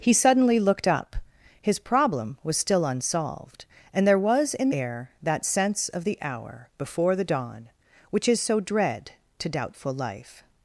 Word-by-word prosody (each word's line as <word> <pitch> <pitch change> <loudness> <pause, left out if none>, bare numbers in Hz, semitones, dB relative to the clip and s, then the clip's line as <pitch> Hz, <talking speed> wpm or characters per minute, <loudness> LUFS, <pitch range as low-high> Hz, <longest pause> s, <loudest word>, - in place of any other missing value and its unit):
He 240 - +5
suddenly 255 -1 +6
looked 200 -2 +2
up, - - 0 0.5
his 205 -2 +1
problem 180 - 0
was 160 -2 -1
still 190 -5 +2
unsolved, 130 +4 -4 0.3
and 195 +2 +2
there 200 -1 +7
was 245 +9 +2
in 265 +1 +1
air 120 -1 -6
that 155 -1 -1
sense 200 +1 +1
of 180 -1 -7
the 210 -1 -2
hour 125 -3 -9
before 170 +6 0
the 195 - -1
dawn, 120 - -5 0.4
which 210 +4 -1
is 235 -2 +4
so 220 -1 +1
dread 205 0 -2 0.3
to - - -4
doubtful 135 -1 -6
life. 130 -3 -9
185 Hz, 165 wpm, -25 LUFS, 135-215 Hz, 0.5 s, there